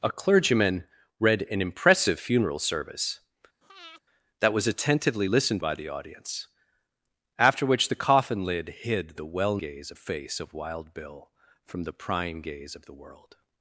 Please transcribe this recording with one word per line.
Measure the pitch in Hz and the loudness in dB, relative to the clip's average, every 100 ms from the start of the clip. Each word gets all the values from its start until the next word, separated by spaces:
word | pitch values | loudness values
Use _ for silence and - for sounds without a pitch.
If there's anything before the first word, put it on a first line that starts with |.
A | 135 | -2
clergyman | - - 196 - 117 101 92 - _ _ _ | -2 4 4 6 4 4 2 -6 _ _ _
read | 110 107 | 2 4
an | - 101 | 0 -2
impressive | 90 - 175 185 - 82 | -2 4 6 6 4 0
funeral | - 120 95 73 | 2 2 2 0
service, | - 82 - - - - _ _ _ _ _ 381 339 320 _ _ _ _ | -2 -4 -6 -6 -8 -8 _ _ _ _ _ -20 -20 -20 _ _ _ _
that | 107 | 0
was | 107 113 | 2 0
attentively | 101 - 147 156 113 | 0 0 2 2 0
listened | 98 120 - 101 | 2 2 2 -2
by | 80 | -2
the | 76 76 | -4 -6
audience, | 71 - - - - - _ _ _ _ _ _ _ _ - | -10 -12 -16 -12 -12 -14 _ _ _ _ _ _ _ _ 4
after | 123 - | 4 4
which | 131 127 - | 0 2 2
the | - | -2
coffin | - 135 - 104 | 4 4 4 -4
lid | 90 87 80 | -2 -2 -6
hid | - 117 107 80 76 | -10 -4 -4 -4 -12
the | |
well | 78 87 101 101 | -8 -2 0 0
gaze | 78 71 71 | -4 -10 -14
face | - - 80 67 - | -14 -8 -8 -6 -10
of | 76 | -10
Wild | 78 78 82 78 | -8 -8 -8 -10
Bill | 80 73 73 - _ _ _ | -12 -12 -14 -20 _ _ _
from | _ 90 | _ -8
the | 85 | -8
prying | - - 90 87 80 | -8 -4 -2 -2 -6
gaze | 78 71 71 76 | -10 -12 -14 -16
of | |
the | - | -18
world. | 69 69 71 _ - _ _ | -18 -20 -20 _ -20 _ _